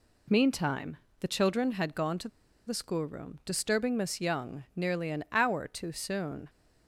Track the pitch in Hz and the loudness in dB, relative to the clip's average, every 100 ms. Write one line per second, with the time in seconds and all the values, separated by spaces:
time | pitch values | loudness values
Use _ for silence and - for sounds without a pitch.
0 | _ _ - 208 269 - 160 131 - 156 | _ _ 4 6 6 4 0 0 -4 -12
1 | _ _ - - 190 214 254 196 160 - | _ _ -4 4 4 4 0 0 -2 0
2 | 156 175 226 _ _ _ - 220 - 170 | -2 -2 -6 _ _ _ -8 -6 -2 -2
3 | 151 - - - - 180 - 214 247 233 | -2 -6 -12 -12 -6 -4 2 2 2 0
4 | 185 - 170 156 120 143 - - 180 175 | -2 -2 0 0 -2 -10 -8 -4 -2 0
5 | 165 151 - 220 247 220 - - 170 - | -2 -4 0 2 2 2 -4 -8 -8 -8
6 | - 196 156 139 - _ _ _ | -4 -2 -2 -6 -12 _ _ _